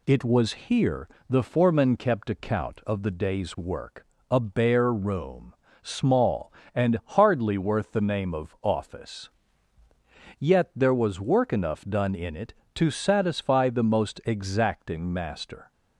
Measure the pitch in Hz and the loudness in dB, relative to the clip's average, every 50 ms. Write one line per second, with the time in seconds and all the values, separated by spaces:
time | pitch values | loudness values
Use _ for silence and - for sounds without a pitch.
0 | _ - 135 131 - 117 120 120 117 104 - - - - 240 240 185 104 71 65 | _ 2 2 2 2 2 4 4 2 2 -4 -10 -4 0 0 2 2 0 -2 -4
1 | 69 _ - _ _ - 123 131 117 - - 160 180 185 160 151 135 127 120 - | -10 _ -20 _ _ 0 0 0 0 0 2 4 4 4 4 4 4 4 2 2
2 | - 127 117 104 - - 104 _ - - 120 92 69 60 - - - - 110 101 | 0 -2 -2 -2 -2 -6 -6 _ -4 -4 -4 -2 -2 -6 -10 -10 -6 -6 -4 -2
3 | 101 107 92 87 101 95 95 98 92 85 - - 85 90 90 71 - - _ - | -2 -4 -2 -2 -2 -2 0 -2 -4 -6 -8 -8 -6 -6 -6 -6 -6 -12 _ -20
4 | _ _ _ _ _ _ 127 131 117 104 - 123 117 117 120 120 123 123 120 107 | _ _ _ _ _ _ 0 0 0 -2 0 2 2 4 4 4 2 2 0 0
5 | 95 104 98 90 71 65 64 62 60 62 - _ _ _ _ _ _ - - - | -2 -2 -2 -4 -6 -8 -12 -16 -18 -20 -20 _ _ _ _ _ _ -14 -6 -2
6 | - 135 131 127 120 98 71 57 - - _ - - - _ 120 123 120 113 107 | 2 2 4 4 4 2 0 -2 -8 -14 _ -20 -20 -8 _ 0 2 2 0 0
7 | _ - - - 208 214 180 131 113 104 101 98 92 101 107 107 101 _ - 113 | _ 0 4 4 6 6 4 2 0 0 0 0 0 0 0 -2 -2 _ -2 -2
8 | 101 101 104 101 95 92 85 78 76 - - _ - 107 90 73 - _ - - | 0 0 0 -2 -4 -4 -4 -6 -8 -10 -16 _ -2 -2 -2 -2 -4 _ -18 -18
9 | - - - - - - _ _ _ _ _ _ _ _ _ _ - _ _ _ | -18 -16 -16 -16 -18 -18 _ _ _ _ _ _ _ _ _ _ -20 _ _ _
10 | _ _ _ - - - - _ 135 151 185 185 165 _ _ 120 131 131 131 123 | _ _ _ -20 -20 -20 -12 _ 2 4 4 4 2 _ _ 0 2 2 4 2
11 | 117 107 92 87 98 117 180 233 254 - 127 107 90 78 76 - - 101 98 104 | 2 0 -2 -4 -2 0 0 0 2 0 -2 -2 -2 -2 -4 -6 -6 -4 -2 -2
12 | 101 98 95 87 87 87 78 82 110 - - _ _ _ _ - 170 156 - - | 0 -2 -2 -4 -6 -8 -8 -8 -12 -12 -14 _ _ _ _ 0 0 0 0 -2
13 | - - 202 202 190 180 151 - - - 135 131 131 131 117 123 117 110 107 110 | 0 0 2 2 0 -2 -4 -4 -2 2 2 2 2 2 0 0 2 2 2 2
14 | 110 104 - - _ 117 113 101 98 95 98 104 117 104 87 _ _ - 85 80 | 0 -2 -6 -8 _ -4 -4 -4 -4 -4 0 0 0 0 -2 _ _ -8 -8 -6
15 | 87 90 87 90 85 76 73 - - - - - - _ _ _ _ _ _ | -4 -4 -4 -4 -6 -6 -10 -12 -14 -14 -16 -18 -18 _ _ _ _ _ _